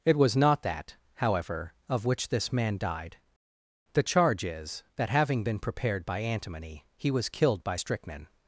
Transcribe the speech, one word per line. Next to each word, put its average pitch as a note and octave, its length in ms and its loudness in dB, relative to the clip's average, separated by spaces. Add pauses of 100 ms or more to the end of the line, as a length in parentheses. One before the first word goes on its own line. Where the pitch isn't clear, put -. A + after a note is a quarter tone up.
It D#3 140 4
was C3 180 6
not D3 280 4
that, D#2 320 -6 (200)
however, E2+ 580 -2 (140)
of A2+ 180 -2
which B2+ 240 0
this - 220 -2
man A2+ 280 0
died. E2 380 -6 (760)
The D3+ 80 4
charge D3+ 420 2
is, D#2+ 400 -8 (120)
that A2 160 -2
having C3+ 320 2
been G#2+ 160 -2
prepared G2+ 480 -4
by F#2+ 120 -4
antimony, E2+ 640 -6 (120)
he C#3+ 140 -2
was B2+ 180 -2
killed A#2+ 340 2
by F2+ 140 -4
strychnine. D#2+ 540 -8 (200)